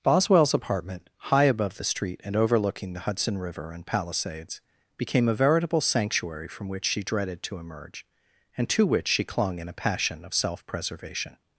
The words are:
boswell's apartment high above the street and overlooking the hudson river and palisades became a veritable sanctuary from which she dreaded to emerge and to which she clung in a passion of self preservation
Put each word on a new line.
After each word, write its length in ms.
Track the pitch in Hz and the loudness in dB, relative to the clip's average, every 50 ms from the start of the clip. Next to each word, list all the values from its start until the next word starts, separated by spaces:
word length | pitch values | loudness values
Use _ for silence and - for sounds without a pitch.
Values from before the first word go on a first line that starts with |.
| _ | _
boswell's 520 | 139 143 180 - - 202 170 151 - - | 4 4 4 6 6 6 6 8 6 2
apartment 560 | 127 - - 101 73 76 92 92 87 _ _ _ | -2 0 -2 -2 -2 -2 -6 -10 -10 _ _ _
high 280 | _ - - 139 139 143 | _ 0 2 4 6 6
above 340 | 139 120 107 107 95 - | 6 4 2 0 -2 -2
the 60 | - 107 | -4 -4
street 380 | - - - 107 92 - - - | -4 -2 -2 -4 -4 -4 -6 -6
and 120 | 101 98 | -2 2
overlooking 580 | 107 113 110 120 110 101 101 - - - 95 90 | 2 4 6 4 4 4 2 -2 -4 -8 -6 -6
the 80 | 90 | -4
hudson 360 | - - 101 - - - 101 | -4 -4 -2 -2 -2 -2 -2
river 340 | 95 92 90 85 - 78 80 | -4 -4 -6 -6 -6 -8 -8
and 140 | 82 87 92 | -8 -12 -6
palisades 720 | - - 104 85 85 85 - - 92 80 80 80 - - - _ _ _ _ _ _ _ | -2 -2 -2 -2 -2 -4 -4 -4 -6 -8 -10 -10 -12 -14 -16 _ _ _ _ _ _ _
became 300 | - 110 - - 127 120 | -8 -6 2 2 4 4
a 80 | 117 110 | 4 4
veritable 460 | 107 135 143 156 165 170 160 - 160 | 4 4 4 4 2 2 2 0 0
sanctuary 680 | - - - 120 104 101 - - - 85 80 76 80 | 2 2 2 2 0 2 -2 -2 -2 -4 -6 -8 -8
from 200 | 82 - - 101 | -10 -10 -8 -6
which 180 | 95 98 95 - | -6 -6 -4 -2
she 180 | - - 107 95 | -2 -2 -2 -2
dreaded 400 | - 113 104 101 92 90 87 - | -2 -2 -2 -2 -2 -6 -8 -8
to 140 | - 101 | -8 -8
emerge 500 | 87 82 82 80 76 76 - - - - _ _ _ _ _ _ _ _ _ _ | -8 -8 -10 -12 -12 -14 -14 -16 -16 -18 _ _ _ _ _ _ _ _ _ _
and 100 | - 120 | -2 -2
to 180 | - - - 220 | 0 4 4 4
which 220 | 165 123 87 80 | 4 4 2 2
she 160 | - - - 98 | 0 0 0 -2
clung 360 | - - - 107 95 90 87 | -2 0 0 0 0 0 -4
in 100 | 82 87 | -6 -8
a 100 | 85 - | -10 -2
passion 460 | - 110 95 87 - - 85 80 85 | 0 0 0 0 -2 -4 -4 -6 -10
of 100 | 87 - | -4 -4
self 320 | - - 92 87 - _ | -2 -2 -2 -4 -6 _
preservation 760 | - - 85 82 - 87 78 - 80 - - - - - _ _ _ _ | -8 -8 -6 -6 -6 -8 -10 -12 -8 -8 -8 -8 -8 -10 _ _ _ _